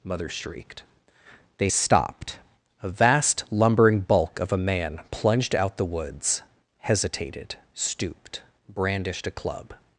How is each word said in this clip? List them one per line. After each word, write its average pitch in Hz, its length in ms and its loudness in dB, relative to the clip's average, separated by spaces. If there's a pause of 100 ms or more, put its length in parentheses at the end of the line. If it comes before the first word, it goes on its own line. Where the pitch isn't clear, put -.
Mother 87 260 -6
shrieked. - 540 -12 (720)
They 98 120 2
stopped. - 720 2 (420)
A 101 60 -8
vast, 117 600 2
lumbering 110 500 6
bulk 92 400 2
of 90 120 -2
a 98 60 0
man 90 420 -2 (100)
plunged 117 440 0
out 98 240 0
the 98 80 -2
woods, 78 560 -6 (380)
hesitated, - 760 -4 (180)
stooped, - 680 -8 (260)
brandished 95 600 -4
a 92 40 -6
club. - 420 -10 (240)